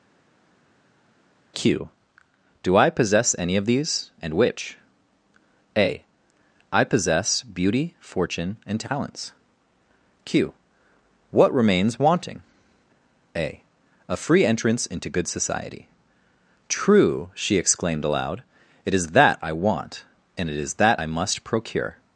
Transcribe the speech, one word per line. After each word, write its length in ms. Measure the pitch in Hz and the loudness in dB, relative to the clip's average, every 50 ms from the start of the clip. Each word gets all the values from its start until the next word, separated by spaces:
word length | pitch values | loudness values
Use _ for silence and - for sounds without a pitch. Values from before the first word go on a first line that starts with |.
| _ _ _ _ _ _ _ _ _ _ _ _ _ _ _ _ _ _ _ _ _ _ _ _ _ _ _ _ _ _ _ | _ _ _ _ _ _ _ _ _ _ _ _ _ _ _ _ _ _ _ _ _ _ _ _ _ _ _ _ _ _ _
Q. 340 | - - 120 80 73 78 - _ _ _ _ _ - _ _ _ _ _ _ _ _ | -2 0 0 0 0 -4 -12 _ _ _ _ _ -20 _ _ _ _ _ _ _ _
Do 140 | - 90 90 | 0 2 4
I 120 | 104 127 165 | 6 6 4
possess 440 | 165 - 127 98 101 104 - - - - | 4 0 2 4 4 2 2 0 -2 -2
any 180 | 90 87 90 | -2 -2 -2
of 80 | 101 98 | 0 0
these? 460 | 110 120 131 151 - - - - - _ _ | 0 0 0 0 -4 -6 -8 -8 -12 _ _
and 120 | - 80 | -10 -4
which? 440 | 76 90 123 - - - - - - - _ _ _ _ _ _ _ _ _ _ _ _ _ _ _ _ _ _ _ | 0 0 0 0 0 -6 -14 -14 -16 -20 _ _ _ _ _ _ _ _ _ _ _ _ _ _ _ _ _ _ _
A. 260 | 107 98 - - - _ _ _ _ _ _ _ _ _ _ _ _ _ _ | 2 2 2 0 -6 _ _ _ _ _ _ _ _ _ _ _ _ _ _
I 100 | - 104 | 0 0
possess 600 | 135 - - 117 85 87 80 82 101 - - - | 2 2 0 0 2 2 2 2 0 0 -4 -6
beauty, 520 | - 120 92 90 90 98 104 131 156 170 _ _ | -6 -8 -6 -2 0 0 0 0 -2 -4 _ _
fortune, 580 | - - - 92 87 80 - - 85 90 107 - _ | -20 -8 -4 -4 -4 -2 -4 -6 -6 -6 -8 -10 _
and 140 | - 104 110 | -6 -6 -6
talents. 520 | - - 143 143 107 - - - - - _ _ _ _ _ _ _ _ _ _ _ _ _ _ _ _ _ _ _ | -4 -6 -6 -6 -6 -8 -10 -14 -16 -16 _ _ _ _ _ _ _ _ _ _ _ _ _ _ _ _ _ _ _
Q. 280 | - - 156 95 67 - _ _ _ _ _ _ _ _ _ _ _ _ _ _ _ | -2 0 0 0 0 -6 _ _ _ _ _ _ _ _ _ _ _ _ _ _ _
What 220 | - 110 175 196 | 4 4 4 4
remains 460 | - 135 117 107 92 90 95 117 120 - | 4 2 2 4 4 4 2 0 0 2
wanting? 440 | 135 151 175 180 - - 92 92 _ _ _ _ _ _ _ _ _ _ _ _ _ _ _ _ _ _ _ | 2 2 2 0 -2 -10 -16 -16 _ _ _ _ _ _ _ _ _ _ _ _ _ _ _ _ _ _ _
A. 260 | 85 80 73 - - _ _ _ _ _ _ _ _ _ - | -6 -6 -6 -6 -12 _ _ _ _ _ _ _ _ _ -8
A 80 | 92 | -8
free 280 | - - - 160 196 160 | -6 0 2 2 4 4
entrance 420 | 110 113 110 - 117 110 - - | 2 0 0 0 -2 -2 -2 -4
into 220 | - 92 90 - 82 | -8 -8 -10 -8 -4
good 180 | - 87 87 | -4 -4 -4
society." 640 | - - - - - - - - - - - - _ _ _ _ _ _ _ _ _ _ _ _ _ _ _ _ _ | -4 -6 -6 -6 -6 -6 -8 -8 -12 -14 -16 -20 _ _ _ _ _ _ _ _ _ _ _ _ _ _ _ _ _
True!" 600 | - - - 190 208 202 143 87 69 65 82 92 _ | -6 -2 2 4 6 6 6 4 2 -4 -8 -12 _
she 220 | - - - 104 | -10 -2 0 0
exclaimed 460 | 90 - - - - 95 87 80 76 | 2 2 0 -2 0 -2 -4 -2 -2
aloud," 400 | 73 76 73 67 65 69 85 120 - _ _ _ _ _ _ _ _ | -2 -2 -2 -2 -2 -4 -8 -10 -12 _ _ _ _ _ _ _ _
it 80 | 98 | -2
is 160 | 87 95 87 78 | 0 0 -2 4
that 300 | 85 123 143 113 - - | 6 6 6 6 4 0
I 120 | - 80 | -6 -6
want, 500 | 80 80 90 107 95 69 - - - - - _ _ _ _ _ _ | -4 -2 0 0 -2 -2 -6 -10 -16 -20 -20 _ _ _ _ _ _
and 120 | - 90 78 | -6 -6 -4
it 100 | 73 73 | -4 -4
is 160 | 73 67 - | -6 -6 0
that 260 | - 104 110 117 - | 2 4 4 4 2
I 60 | 85 | -2
must 400 | 80 80 80 87 - - - _ | -4 -4 -4 -4 -4 -4 -8 _
procure." 540 | - - 113 - - - 78 58 - - _ _ _ _ | -4 -4 -4 -4 -4 -4 -4 -4 -4 -10 _ _ _ _